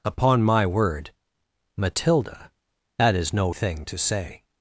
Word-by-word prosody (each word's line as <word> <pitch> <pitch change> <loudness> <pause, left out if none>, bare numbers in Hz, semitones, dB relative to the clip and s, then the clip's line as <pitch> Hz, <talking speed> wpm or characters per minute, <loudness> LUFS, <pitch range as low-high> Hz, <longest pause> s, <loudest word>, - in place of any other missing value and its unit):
Upon 125 +3 +2
my 110 -1 +4
word, 90 -6 -2 0.7
Matilda, 130 - -1 0.5
that 115 -3 +4
is 85 -3 -2
no 95 -4 -1
thing 85 -4 -5
to - - -9
say. - - -2
105 Hz, 130 wpm, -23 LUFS, 90-115 Hz, 0.7 s, my